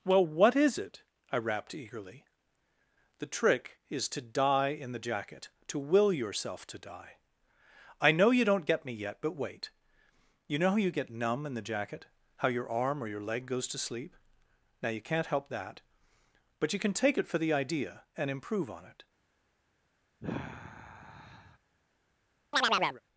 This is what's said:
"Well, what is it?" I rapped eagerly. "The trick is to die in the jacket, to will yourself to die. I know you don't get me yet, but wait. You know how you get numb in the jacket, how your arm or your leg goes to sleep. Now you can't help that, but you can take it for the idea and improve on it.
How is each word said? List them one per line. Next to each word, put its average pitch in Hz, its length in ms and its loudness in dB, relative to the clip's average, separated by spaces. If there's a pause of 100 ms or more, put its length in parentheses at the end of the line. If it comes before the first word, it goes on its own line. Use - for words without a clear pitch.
"Well, 185 220 6
what 165 300 8
is 285 240 4
it?" - 240 -10 (280)
I 135 60 0
rapped 110 380 -2
eagerly. 113 500 -12 (920)
"The 147 80 -6
trick - 600 0
is 139 220 -4
to - 140 -6
die 135 480 2
in 143 240 -8
the 117 60 -6
jacket, 104 500 -6 (180)
to 151 120 -6
will 185 340 4
yourself 104 540 -6
to 104 120 -16
die. 90 380 -16 (840)
I 156 140 6
know 190 180 8
you 247 140 4
don't 196 220 2
get 160 200 2
me 127 80 -6
yet, 104 300 -6
but 160 140 -2
wait. 110 340 -8 (760)
You 147 120 -2
know 185 120 4
how 202 60 2
you 196 140 2
get 143 180 -4
numb 120 380 -2
in 135 80 -6
the 113 80 -4
jacket, 104 440 -6 (300)
how 135 120 0
your 120 200 -2
arm 131 340 -2
or 110 40 -6
your 104 160 -8
leg 117 240 -4
goes 127 220 -4
to 135 100 -8
sleep. 123 360 -8 (680)
Now 117 80 0
you 110 100 -4
can't 160 280 -2
help 139 200 -2
that, 104 320 -8 (760)
but 151 160 0
you 190 40 -4
can 202 140 0
take 277 240 2
it 180 100 0
for 165 120 -2
the 160 160 2
idea 139 500 -2 (120)
and 143 120 -2
improve 139 400 -4
on 87 160 -14
it. - 200 -20 (4000)